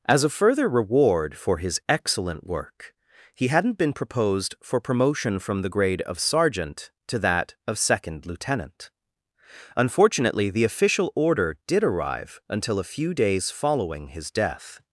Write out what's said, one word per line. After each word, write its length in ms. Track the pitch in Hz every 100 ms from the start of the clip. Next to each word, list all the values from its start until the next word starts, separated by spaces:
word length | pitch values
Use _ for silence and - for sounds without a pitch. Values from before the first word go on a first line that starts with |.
As 180 | - 139
a 60 | 143
further 380 | - 208 277 240
reward 680 | 120 101 127 131 87 78 -
for 200 | - 82
his 220 | 90 - -
excellent 580 | 156 - - 90 78
work 480 | - 82 - _ - _ _ _ -
he 120 | _ 127
hadn't 300 | 160 226 220
been 160 | 156
proposed 600 | 135 135 123 104 98 92 -
for 180 | - 127
promotion 600 | - 123 135 151 120 98
from 220 | - 101
the 80 | 95
grade 340 | 104 95 92
of 160 | - 92
sergeant 720 | - 156 165 98 76 - - _ -
to 120 | 120
that 360 | 92 87 - _ -
of 120 | 110
second 460 | - 113 - 78
lieutenant. 680 | 82 87 - 135 71 _ - _ _ _ _ _ - - - -
Unfortunately 720 | 123 - 214 - 117 - 101
the 160 | 101
official 460 | 113 - 202 - 180
order 420 | - 156 156 85 78 -
did 160 | 185
arrive 560 | 202 90 69 64 - - _
until 300 | 104 107 101
a 40 |
few 300 | 90 - 160
days 380 | 170 104 95 -
following 580 | - 147 143 87 73 71
his 220 | 78 76
death. 500 | - 98 - - - _